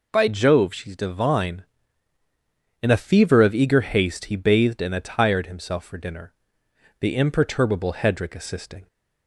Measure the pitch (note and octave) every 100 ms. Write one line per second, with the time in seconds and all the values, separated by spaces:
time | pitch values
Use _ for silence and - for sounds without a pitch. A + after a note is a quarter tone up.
0 | _ - A3 G#2 B2+ D3 F#2 - - F#2
1 | F#2+ F2+ B2 C#3 F2+ F2 - _ _ _
2 | _ _ _ _ _ _ _ _ A#2 A2
3 | - G3 G#3 A#2+ G#2 A2+ C3+ C3+ A2+ G#2+
4 | F2+ - - G2 G#2+ G#2+ A#2 A2+ F2+ F#2
5 | - - A2+ F#2+ F2+ F2+ - F2+ - F2+
6 | F2 E2+ E2+ _ _ _ _ _ _ _
7 | A2 B2+ D3 D#3+ D3 - A#2+ G2 F#2 -
8 | A2+ F#2 F2 F#2+ - F#2 - F#2 F#2 _
9 | _ _